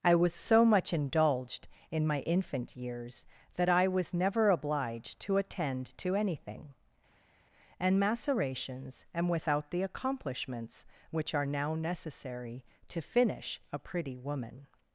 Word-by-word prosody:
I 175 -1 +8
was 175 0 +4
so 225 +6 +6
much 205 -6 +5
indulged 145 -4 +1 0.2
in 155 -1 +1
my 150 -2 +1
infant 165 -6 -1
years 120 -1 -7 0.3
that 180 0 +2
I 180 +1 +6
was 185 -1 0
never 200 +5 +4
obliged 145 - -1
to 195 -1 +2
attend 140 -10 -3
to 185 +1 0
anything, 170 -7 -3 1.0
and 185 +2 +4
macerations 135 - -1
am 170 +1 +1
without 150 -3 0
the 180 +2 0
accomplishments 130 - -4 0.3
which 160 0 -2
are 145 -1 +2
now 145 +2 -1
necessary 130 -7 -5 0.2
to 165 -2 -4
finish 245 - +1
a - - -4
pretty 150 -8 -5
woman. 135 0 -7
160 Hz, 135 wpm, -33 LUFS, 130-185 Hz, 1.0 s, I